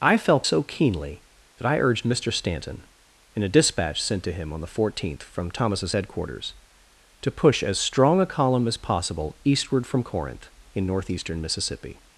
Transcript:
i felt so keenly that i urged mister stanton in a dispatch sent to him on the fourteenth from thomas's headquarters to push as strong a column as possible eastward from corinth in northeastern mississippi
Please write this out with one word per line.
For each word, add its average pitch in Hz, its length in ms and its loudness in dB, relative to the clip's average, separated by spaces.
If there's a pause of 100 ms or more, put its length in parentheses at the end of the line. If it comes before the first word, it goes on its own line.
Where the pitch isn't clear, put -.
i 175 140 6
felt 160 300 4
so 156 200 2
keenly 87 600 0 (340)
that 117 80 -8
i 123 140 2
urged 123 260 2
mister 117 260 0
stanton - 540 -4 (500)
in 107 80 0
a 98 60 0
dispatch 92 540 2
sent 95 220 -2
to 90 80 -2
him 80 200 -6
on 78 80 -8
the 78 60 -8
fourteenth 98 560 -2
from 87 280 -6
thomas's 101 440 -2
headquarters 82 640 -6 (680)
to 135 100 -2
push - 320 4
as 98 160 -2
strong 151 400 4
a 185 80 2
column 127 400 2
as 113 100 -2
possible 85 680 -4
eastward 135 420 2
from 123 160 0
corinth 73 460 -6 (260)
in 98 100 0
northeastern 92 560 -2
mississippi - 600 -6 (160)